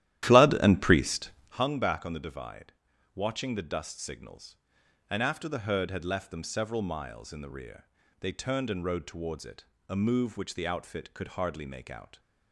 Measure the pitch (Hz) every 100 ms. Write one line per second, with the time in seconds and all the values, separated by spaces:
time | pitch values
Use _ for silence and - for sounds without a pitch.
0 | _ _ - 120 143 - 104 92 - 80
1 | - - - - - - 135 147 104 80
2 | 92 80 80 71 60 52 - _ _ _
3 | _ - 104 113 131 107 78 82 - -
4 | - 67 60 50 - - _ _ _ _
5 | _ 104 131 156 160 139 104 101 90 92
6 | 87 95 - 82 82 - 110 113 95 78
7 | 67 55 55 78 71 67 60 52 _ _
8 | _ _ 95 - - 135 127 92 87 87
9 | - 85 82 78 58 - - _ - 98
10 | 107 123 123 101 92 - 85 87 - 85
11 | - - 95 - 90 78 71 65 64 60
12 | 50 - _ _ _